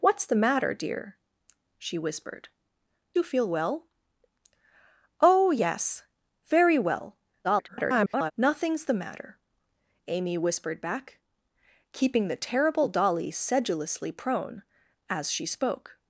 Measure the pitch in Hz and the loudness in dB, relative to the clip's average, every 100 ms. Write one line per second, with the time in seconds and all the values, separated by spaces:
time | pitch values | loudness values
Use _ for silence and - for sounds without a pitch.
0 | 381 427 - 220 226 269 - - 160 - | 4 2 0 2 2 2 -2 -4 -6 -6
1 | 202 - _ _ - _ _ _ - 170 | -8 -18 _ _ -20 _ _ _ -8 -4
2 | 156 151 - - - _ _ _ _ _ | -4 -6 -10 -14 -20 _ _ _ _ _
3 | _ 349 330 254 214 165 165 311 _ _ | _ -4 0 0 0 0 0 -4 _ _
4 | _ _ _ _ _ _ _ _ _ _ | _ _ _ _ _ _ _ _ _ _
5 | _ _ 330 381 381 254 170 - - - | _ _ 6 8 4 2 0 0 -2 -2
6 | _ _ _ _ - 320 349 302 175 143 | _ _ _ _ 0 4 6 4 2 -2
7 | - _ _ _ 185 202 - - - 254 | -6 _ _ _ 0 0 0 -4 0 2
8 | 202 269 156 - 262 302 330 320 - 214 | 2 0 -2 0 0 0 -2 -2 -2 -4
9 | 170 76 - - _ _ _ _ _ _ | -4 -12 -18 -20 _ _ _ _ _ _
10 | - 175 180 175 170 165 160 160 165 170 | -6 -4 -2 0 -2 -2 -6 -8 -6 -8
11 | - _ _ _ _ _ _ _ _ - | -10 _ _ _ _ _ _ _ _ -2
12 | 262 233 196 143 - 247 311 311 262 180 | 0 2 0 -4 -2 0 2 2 0 2
13 | 196 170 170 - - 247 233 160 151 - | 2 0 -4 -4 0 0 0 -4 -4 -6
14 | 160 - - 233 - - _ _ _ _ | -8 -6 -4 -4 -4 -12 _ _ _ _
15 | _ 170 147 - 160 - 254 - - - | _ -6 -4 -6 -6 -2 -2 -4 -10 -20